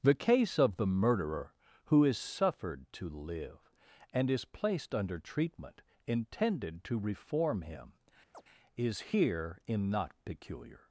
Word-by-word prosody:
The 140 +2 +8
case 235 - +4
of 95 - +5
the 110 - +1
murderer 95 -4 +1 0.3
who 150 -1 +8
is 135 -6 +4
suffered 65 -2 -2
to 90 - -8
live, 80 +1 -9 0.5
and 130 +1 +2
is 130 - 0
placed 205 -8 -2
under 95 -5 -2
treatment 155 - -5 0.2
intended 115 - -1
to 120 - -1
reform 105 - -1
him, 75 -7 -13 0.8
is 120 -3 -3
here 85 - +1
in 100 -3 0
not 105 -4 -1
peculiar. - - -12
105 Hz, 130 wpm, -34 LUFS, 85-140 Hz, 0.8 s, The